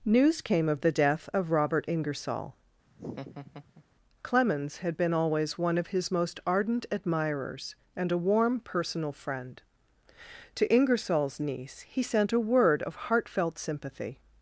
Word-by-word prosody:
News 260 +8 +5
came 165 -6 +1
of 150 -2 0
the 165 - +4
death 150 0 +2
of 190 -4 -1
Robert 155 -1 +2
Ingersoll. 155 -3 -4 1.7
Clemens 205 - +1
had 170 -4 -4
been 170 -1 +1
always 155 -1 0
one 170 0 +1
of 175 -1 -1
his 185 -2 -2
most 175 -1 -1
ardent 215 +6 +1
admirers, 155 -9 -3 0.2
and 180 -1 -2
a 175 - +2
warm 225 +7 +2
personal 165 -6 -3
friend. 130 -3 -8 0.9
To - - +3
Ingersoll's 190 - +2
niece 135 -2 -6
he 255 -2 -2
sent 215 -3 +1
a 235 - +4
word 235 -9 +4
of - - -6
heartfelt 190 -8 -1
sympathy. 140 -5 -7
170 Hz, 135 wpm, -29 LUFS, 150-210 Hz, 1.7 s, News